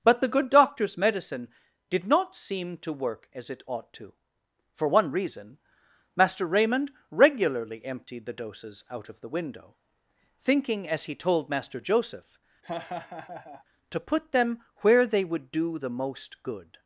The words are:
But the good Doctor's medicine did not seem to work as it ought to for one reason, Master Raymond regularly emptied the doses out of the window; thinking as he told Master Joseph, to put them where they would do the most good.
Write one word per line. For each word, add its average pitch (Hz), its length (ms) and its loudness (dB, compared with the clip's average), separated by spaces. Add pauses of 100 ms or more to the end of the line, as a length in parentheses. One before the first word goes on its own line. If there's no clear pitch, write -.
But 240 180 6
the 262 80 0
good 262 220 0
Doctor's 269 460 4
medicine 175 520 -2 (420)
did 180 180 -2
not 349 280 2
seem 180 420 -6
to - 140 -8
work 131 420 -6
as 127 160 -10
it 127 160 -10
ought 120 280 -8
to 101 200 -16 (600)
for 156 140 0
one 175 220 4
reason, 131 480 -6 (580)
Master 185 300 2
Raymond 220 460 0 (180)
regularly 151 720 4
emptied 120 440 -10
the 120 120 -10
doses 107 520 -10
out 117 180 -10
of 107 120 -16
the 113 80 -12
window; 120 460 -8 (600)
thinking 240 500 0
as 156 180 0
he 147 100 -6
told 165 340 0
Master 135 320 -4
Joseph, - 560 -2 (1500)
to 170 100 -4
put - 320 -2
them 233 280 2 (220)
where 240 260 6
they 202 160 2
would 160 260 -4
do 160 300 -2
the 135 100 -4
most 127 540 -6
good. 95 420 -10